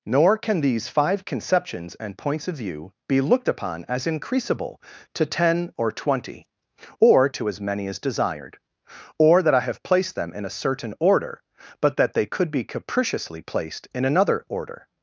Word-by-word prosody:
Nor 165 +10 +5
can 215 -5 -1
these 120 -5 0
five 185 +9 +1
conceptions 90 - -2
and 105 -3 -10
points 150 +2 -4
of 180 -4 -4
view 90 - -8 0.2
be 135 -1 +3
looked 245 - +2
upon 85 -1 -3
as 125 +2 -3
increasable 240 +11 -2 0.4
to 155 - 0
ten 170 +2 +1
or 115 -1 0
twenty, - - -3 0.5
or 130 +2 +7
to 130 -6 -4
as 105 0 -5
many 100 -1 -3
as 95 -1 -6
desired, 80 - -3 0.6
or 165 +4 +7
that 155 -4 +4
I 125 - +6
have - - -5
placed 185 0 +1
them 85 -1 -5
in 105 -1 -8
a 95 0 -7
certain 125 0 -3
order, - - +2 0.4
but - - +2
that - - +3
they 105 - +1
could 175 -4 -2
be 135 -4 0
capriciously 85 - -3
placed 80 - -6
in 125 +1 -2
another 175 +9 +3
order. 470 0 -8
135 Hz, 175 wpm, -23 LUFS, -, 0.6 s, or